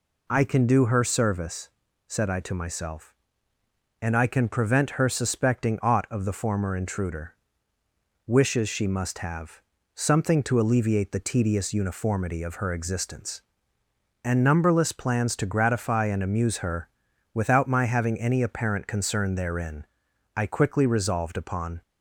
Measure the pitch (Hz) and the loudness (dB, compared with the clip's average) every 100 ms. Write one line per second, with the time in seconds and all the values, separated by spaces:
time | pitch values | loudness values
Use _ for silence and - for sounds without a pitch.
0 | _ _ _ 127 135 135 120 131 120 123 | _ _ _ 0 2 4 6 6 6 2
1 | 120 - 110 90 85 - - _ _ _ | 2 0 0 0 -6 -10 -16 _ _ _
2 | _ - 101 92 - 92 82 - 82 80 | _ -4 -2 -2 -4 -6 -6 -6 -8 -10
3 | - _ _ _ _ _ _ _ _ _ | -16 _ _ _ _ _ _ _ _ _
4 | 113 117 123 135 117 - 107 131 139 - | 0 2 2 2 0 0 2 2 2 0
5 | 131 - 117 - 131 120 117 110 113 113 | 0 0 -4 0 0 0 -2 0 2 0
6 | - 110 95 92 113 101 98 92 92 - | 0 -4 -4 -2 -2 0 -2 -2 -4 -4
7 | 95 78 78 _ _ _ _ _ _ _ | -4 -4 -12 _ _ _ _ _ _ _
8 | _ _ - 123 131 127 107 - 101 95 | _ _ 2 4 4 2 -2 -2 0 0
9 | 90 - 87 82 80 - _ _ _ - | -4 -6 -8 -8 -12 -18 _ _ _ -6
10 | - 151 160 160 - 123 110 123 113 107 | 2 2 4 0 2 2 4 4 4 0
11 | 98 98 - 127 110 104 92 107 95 - | 0 -4 -2 0 2 0 0 -2 -2 -2
12 | 113 98 87 82 85 - 95 87 85 95 | -2 -2 -2 -4 -6 -4 -4 -4 -4 -4
13 | - - - - _ _ _ _ _ _ | -6 -10 -12 -14 _ _ _ _ _ _
14 | _ _ 120 127 127 165 170 165 156 - | _ _ 0 4 6 6 4 2 0 -2
15 | 127 120 120 - 101 107 113 117 - 113 | -2 0 0 -2 -2 2 2 0 -2 0
16 | 107 98 95 107 117 - 92 85 - _ | 0 0 0 0 0 -2 -4 -6 -8 _
17 | _ _ _ 113 107 131 131 127 120 123 | _ _ _ -4 2 2 4 0 2 0
18 | 113 113 120 127 120 - 110 101 - 104 | 0 -2 0 0 0 -2 -2 -2 -4 -4
19 | - 107 98 92 90 85 80 78 - _ | -2 0 0 0 -2 -4 -6 -10 -16 _
20 | _ _ _ - 107 - 147 - 131 113 | _ _ _ -6 -6 0 0 2 2 2
21 | 98 87 82 90 - 90 85 85 _ _ | 0 -2 -4 -8 -6 -6 -6 -10 _ _